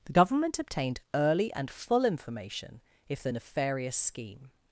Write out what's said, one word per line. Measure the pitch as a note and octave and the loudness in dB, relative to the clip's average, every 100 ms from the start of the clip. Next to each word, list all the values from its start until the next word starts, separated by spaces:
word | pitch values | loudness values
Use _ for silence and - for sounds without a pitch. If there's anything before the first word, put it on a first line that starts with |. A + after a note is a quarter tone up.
The | - | 4
Government | D#3+ F#3 C#4 D#4+ D#4+ | 6 6 4 0 -2
obtained | D4+ - C3 A#2+ _ | -6 -4 -2 -4 _
early | C#3+ D3 E3 A3 | 2 4 2 0
and | - C#3 | -4 -8
full | - - A#3+ B3 | -10 0 2 4
information | D#3+ - A#2 G2 - - A#2+ _ _ _ | 0 -6 -10 -10 -12 -12 -18 _ _ _
if | C#3+ | -6
the | C3+ | -4
nefarious | A#2 - - C#3 C3+ B2+ - | -4 -6 -2 -2 -2 -4 -6
scheme. | - - A2 G2+ C3 _ _ | -6 -8 -14 -14 -20 _ _